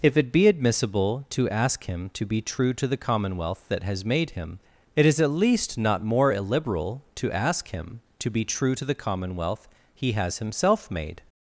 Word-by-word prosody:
If 150 -2 +5
it 135 -5 +4
be 180 +9 +7
admissible 120 - +2
to 125 -2 0
ask 120 +5 0
him 90 +1 -7
to 110 - -4
be 110 +1 -2
true 125 +3 0
to 130 +3 -2
the 140 +1 -1
commonwealth 95 -9 -3
that - - -2
has 95 0 -4
made 145 +8 +1
him, 85 0 -10 0.4
it 150 -1 +6
is 155 -1 +6
at 155 -2 +5
least 215 - +2
not 110 -2 +1
more 130 +5 +4
illiberal 105 - -2
to - - -3
ask - - -1
him 115 - -10 0.2
to 120 - -3
be 115 0 0
true 130 +3 0
to 140 +2 -5
the 145 +1 -1
commonwealth 90 -5 -5 0.3
he 125 -2 -2
has 95 -5 -2
himself 185 - +1
made. 80 -5 -7
120 Hz, 195 wpm, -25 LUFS, 100-140 Hz, 0.4 s, be